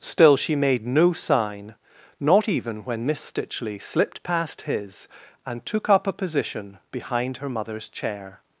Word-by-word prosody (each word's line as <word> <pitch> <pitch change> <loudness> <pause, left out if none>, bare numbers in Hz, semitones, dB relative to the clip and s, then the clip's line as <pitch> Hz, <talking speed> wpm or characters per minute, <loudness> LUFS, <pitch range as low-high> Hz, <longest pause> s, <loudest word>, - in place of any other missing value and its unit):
Still 155 -4 +7
she 150 +3 0
made 135 -5 +2
no 155 +8 +4
sign, 105 -8 -1 0.4
not 195 +10 +5
even 115 - -2
when 120 -2 -4
Miss 150 +1 -1
Stitchley 105 -4 -5
slipped 175 - -1
past 170 -3 -2
his 100 -2 -5 0.4
and 120 0 -7
took 215 +5 -3
up 195 -2 +6
a 195 - 0
position 125 - -4
behind 125 0 -3
her 140 +2 -6
mother's 110 -2 -6
chair. 95 -2 -7
130 Hz, 155 wpm, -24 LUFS, 110-160 Hz, 0.4 s, Still